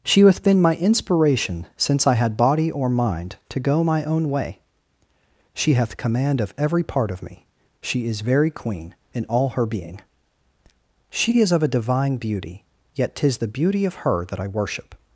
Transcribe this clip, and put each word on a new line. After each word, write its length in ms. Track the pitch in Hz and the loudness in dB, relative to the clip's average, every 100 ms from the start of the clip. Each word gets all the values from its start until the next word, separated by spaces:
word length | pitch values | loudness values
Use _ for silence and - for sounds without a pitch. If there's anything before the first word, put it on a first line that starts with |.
She 180 | - 196 | 2 6
hath 220 | 202 185 | 8 6
been 180 | 196 196 | 2 4
my 140 | 170 | 4
inspiration 920 | 160 185 220 - 170 151 127 - 85 85 _ | 4 2 2 0 2 4 2 -2 -8 -10 _
since 300 | - 143 143 | -2 2 2
I 80 | |
had 200 | 120 117 | 2 0
body 360 | 110 123 151 160 | 2 2 2 -2
or 180 | 143 127 | -2 -2
mind 480 | 123 120 85 87 - _ | 0 0 -2 -6 -12 _
to 100 | 135 | -4
go 240 | 131 151 | 0 0
my 200 | 165 156 | 0 0
own 260 | 151 160 156 | 0 -2 0
way. 300 | 139 85 - _ _ _ _ _ _ _ _ _ | -2 -4 -10 _ _ _ _ _ _ _ _ _
She 200 | - - | -4 2
hath 240 | 123 131 - | 2 0 -4
command 440 | 117 117 139 135 | -2 0 0 0
of 120 | 104 - | -2 -2
every 260 | 147 170 | -2 -2
part 280 | 170 139 107 | -2 -2 -2
of 100 | 92 | -6
me. 240 | - - _ _ _ _ | -10 -18 _ _ _ _
She 240 | - 127 | -6 -4
is 160 | 117 104 | -4 -4
very 280 | 107 135 156 | 0 2 2
queen 460 | - 123 90 82 - _ | -2 -8 -6 -10 -16 _
in 120 | 123 | -8
all 240 | 110 120 135 | -2 0 0
her 160 | 127 | -2
being. 360 | 113 107 85 95 _ _ _ _ _ _ _ _ _ _ _ | -2 -4 -8 -16 _ _ _ _ _ _ _ _ _ _ _
She 300 | - - 240 | -4 0 2
is 120 | 202 | 4
of 100 | 170 | 2
a 60 | 151 | 2
divine 500 | 123 110 127 139 127 | 0 0 0 0 -2
beauty, 480 | 110 104 90 92 _ _ _ | -4 -4 -6 -14 _ _ _
yet 200 | - 123 | -4 -4
'tis 220 | - 143 123 | 0 0 0
the 100 | 110 | -4
beauty 380 | 117 175 202 | -2 -2 0
of 100 | 196 | -2
her 300 | - 147 90 | -2 -2 -2
that 140 | 87 95 | -2 -6
I 80 | 101 | -4
worship. 480 | 104 101 - - - _ | -4 -4 -6 -14 -20 _